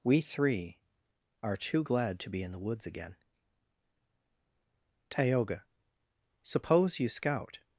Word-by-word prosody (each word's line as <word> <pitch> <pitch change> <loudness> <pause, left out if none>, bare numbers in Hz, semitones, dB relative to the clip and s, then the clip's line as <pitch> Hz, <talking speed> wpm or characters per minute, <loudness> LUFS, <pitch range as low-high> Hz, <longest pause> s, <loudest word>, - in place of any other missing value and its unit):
We 130 +5 +7
three 130 - -1 0.6
are 105 -3 -1
too 160 +10 +1
glad 125 - 0
to - - -6
be 95 -1 -4
in 90 0 -8
the 90 - -10
woods 110 +3 -5
again. 85 +2 -10 1.9
Tayoga, 130 -4 +1 0.8
suppose 175 +1 +4
you 120 -3 +1
scout - - -2
120 Hz, 115 wpm, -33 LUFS, 95-140 Hz, 1.9 s, We